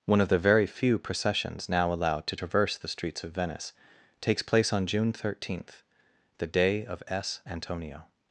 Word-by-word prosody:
One 105 0 +6
of 95 - +2
the 95 - +5
very 100 +3 +7
few 120 +3 +2
processions - - -2
now 90 -1 +2
allowed 80 -3 -1
to - - -1
traverse - - +1
the - - -13
streets - - -5
of 80 - -10
Venice 90 -3 -5 0.5
takes - - +2
place 110 0 +3
on 100 -3 0
June 110 +4 +1
thirteenth, 100 -4 -7 0.5
the 85 - -4
day 95 +5 +2
of 90 -1 -9
S. 95 +1 -3
Antonio. 80 -3 -8
95 Hz, 175 wpm, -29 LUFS, 85-105 Hz, 0.5 s, very